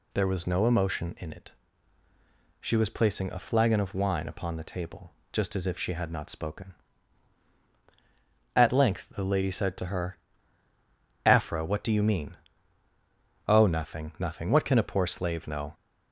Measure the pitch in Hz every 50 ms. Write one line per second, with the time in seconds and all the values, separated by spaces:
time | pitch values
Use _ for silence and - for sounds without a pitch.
0 | _ _ _ - 98 95 95 90 - 90 90 90 104 120 123 104 95 95 - -
1 | 87 87 87 - 90 80 - - _ - _ _ _ _ _ _ _ _ _ _
2 | _ _ _ _ _ _ _ _ _ _ _ _ - - 120 113 110 104 - -
3 | 117 104 - - 98 92 - - - - - 113 113 113 113 104 101 90 - 95
4 | 98 98 90 78 82 80 76 - 90 85 82 80 78 - - 92 85 82 - 92
5 | - - _ _ _ _ - - 101 - - 98 85 92 85 - - - 87 85
6 | 85 80 82 78 76 - - - 80 78 - - - 98 - _ _ _ _ _
7 | _ _ _ _ _ _ _ _ _ _ _ _ _ _ _ _ _ _ _ _
8 | _ _ _ _ _ _ _ _ _ _ _ 123 123 - 123 135 139 110 90 -
9 | - _ - - 98 95 98 95 95 98 92 - 104 95 90 - - 87 98 90
10 | 87 90 - _ _ _ _ _ _ _ _ _ _ _ _ _ _ _ _ _
11 | _ _ _ _ _ 113 131 117 - - 87 80 82 82 101 101 - 117 107 104
12 | 104 107 104 85 73 67 - - _ _ _ _ _ _ _ _ _ _ _ _
13 | _ _ _ _ _ _ _ _ _ - 107 110 110 95 82 80 78 - - 80
14 | 78 80 - - 92 82 - - 82 90 117 151 - - 135 117 104 - - 98
15 | 90 87 - - 92 87 85 82 - 76 76 73 73 73 - _ _ _ _ _
16 | _ _